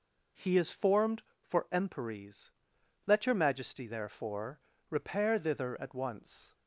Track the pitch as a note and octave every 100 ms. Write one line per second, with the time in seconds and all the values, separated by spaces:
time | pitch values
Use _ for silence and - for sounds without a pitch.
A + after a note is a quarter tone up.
0 | _ _ _ _ F#3 F3+ E3+ - F#3+ G3+
1 | A3 A3+ _ _ _ F3 - F3+ G3 -
2 | A#2 G#2+ G2+ - - _ _ _ _ _
3 | - G#3 B3+ A3 D3+ C3 B2+ - A#2 A2+
4 | G#2 - A2 G#2 A2 D3 _ _ _ D3+
5 | - G3+ G#3 A3 D#3 C3+ B2+ A#2+ C3+ B2
6 | C3 G#2+ - - - _